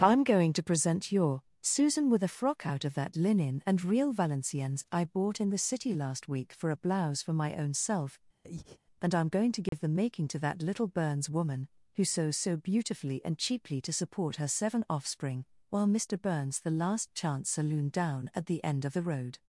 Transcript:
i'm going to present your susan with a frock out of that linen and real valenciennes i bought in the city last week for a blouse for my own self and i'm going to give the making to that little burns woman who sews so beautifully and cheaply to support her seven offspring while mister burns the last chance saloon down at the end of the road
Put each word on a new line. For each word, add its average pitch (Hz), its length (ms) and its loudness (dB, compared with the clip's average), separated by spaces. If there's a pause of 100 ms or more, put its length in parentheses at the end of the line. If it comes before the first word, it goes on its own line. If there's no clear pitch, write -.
i'm 233 200 8
going 180 300 6
to 165 100 0
present 165 480 2
your 156 320 2 (180)
susan 294 480 2
with 220 140 4
a 190 40 2
frock - 380 -2
out 143 200 -2
of 143 100 -2
that 139 200 -4
linen 160 520 2
and 185 180 2
real 247 260 2
valenciennes 139 800 -2
i 175 140 0
bought 196 340 -2
in 202 120 0
the 196 80 0
city 254 340 -2
last 139 340 -4
week 131 260 -4
for 165 180 -2
a 151 40 0
blouse 175 460 0
for 165 120 -2
my 156 220 0
own 147 200 -2
self 160 440 -2 (800)
and 175 140 2
i'm 165 140 2
going 220 240 2
to 214 100 -4
give 151 160 -4
the 165 100 -2
making 170 400 0
to 156 120 -6
that 151 200 -2
little 202 280 -2
burns 151 420 -2
woman 147 380 -2 (260)
who 196 100 2
sews 156 340 0
so 180 180 0
beautifully 175 680 -2
and 160 140 -2
cheaply - 440 -4
to 165 100 -6
support 156 500 -4
her 143 60 -2
seven 214 420 0
offspring 139 540 -4 (260)
while 202 160 2
mister 208 320 0
burns 147 400 -2
the 165 140 -2
last 175 420 0
chance 143 360 -2
saloon 151 380 0
down 143 460 -2
at 165 120 -4
the 170 180 -2
end 143 200 0
of 139 120 -2
the 180 80 0
road 135 380 -4 (200)